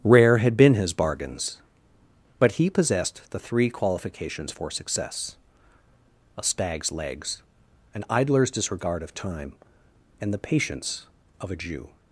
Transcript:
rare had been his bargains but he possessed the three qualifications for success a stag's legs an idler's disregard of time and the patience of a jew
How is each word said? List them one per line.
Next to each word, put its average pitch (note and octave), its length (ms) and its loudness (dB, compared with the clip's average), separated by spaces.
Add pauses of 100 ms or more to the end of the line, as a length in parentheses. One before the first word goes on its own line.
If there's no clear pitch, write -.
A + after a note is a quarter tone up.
rare A#2 340 8
had A2+ 200 2
been C3+ 160 8
his F#2+ 200 0
bargains C#2 640 -6 (800)
but A#2+ 140 6
he F3 180 0
possessed - 580 -2
the F#2+ 100 -10
three A#2+ 300 0
qualifications F2 800 -4
for D#2 220 -10
success - 640 -8 (1000)
a - 60 -12
stag's E2 500 -4
legs D2+ 500 -8 (500)
an G#2 140 -8
idler's C3 440 2
disregard F2 500 -4
of D#2+ 100 -12
time D#2 440 -8 (680)
and G#2 100 -2
the G#2 60 -2
patience - 680 -4 (320)
of F#2 100 -10
a F#2 60 -6
jew D#2+ 340 -10 (220)